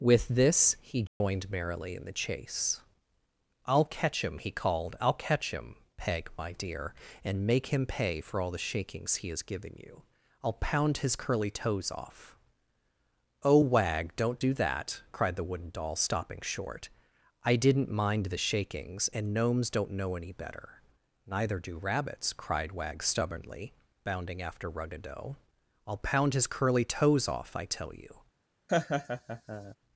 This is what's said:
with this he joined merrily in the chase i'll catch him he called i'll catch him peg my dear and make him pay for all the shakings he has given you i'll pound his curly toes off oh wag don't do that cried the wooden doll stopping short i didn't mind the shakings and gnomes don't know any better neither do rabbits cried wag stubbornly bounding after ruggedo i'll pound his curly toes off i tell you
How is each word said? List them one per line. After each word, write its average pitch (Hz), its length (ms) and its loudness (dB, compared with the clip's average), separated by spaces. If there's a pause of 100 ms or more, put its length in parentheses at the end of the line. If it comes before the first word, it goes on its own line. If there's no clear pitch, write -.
with 120 280 6
this 127 520 6
he 123 220 -2
joined 98 480 0
merrily 87 440 -4
in 90 100 -10
the - 140 -6
chase - 640 -4 (840)
i'll 143 180 6
catch - 380 -2
him 82 160 -4
he - 100 -6
called 82 500 -2
i'll 123 140 4
catch - 380 -2
him 58 240 -8 (200)
peg - 400 -4
my 85 180 -8
dear 80 420 -8 (280)
and 98 220 0
make 120 220 4
him 135 180 0
pay 90 340 -2
for 95 220 -2
all 90 80 0
the 87 180 -4
shakings 92 500 -2
he 95 120 -6
has 80 140 -4
given 87 340 -8
you - 240 -20 (420)
i'll 117 140 -2
pound 147 400 2
his 131 180 2
curly 107 360 0
toes 101 400 -2
off - 440 -12 (1080)
oh 143 160 10
wag 95 580 4
don't 117 240 0
do 131 160 2
that 76 480 -2 (100)
cried 92 240 0
the 90 80 -2
wooden 85 280 -6
doll 78 240 -4
stopping - 460 -2
short - 480 -8 (520)
i 123 140 4
didn't 131 340 4
mind 104 360 2
the 90 120 -4
shakings - 720 -2
and 104 260 -2
gnomes 120 340 2
don't 101 300 -2
know 95 180 -2
any 87 160 -8
better - 520 -12 (420)
neither 110 320 -2
do 85 180 -8
rabbits 98 580 -4
cried 80 380 -2
wag 82 300 -6
stubbornly - 720 -4 (300)
bounding 90 400 -6
after 82 260 -8
ruggedo 80 680 -10 (500)
i'll 104 100 -4
pound 139 380 2
his 131 100 4
curly 127 400 2
toes 147 420 6
off 62 280 -6
i - 100 -4
tell - 260 -6
you - 300 -18 (1700)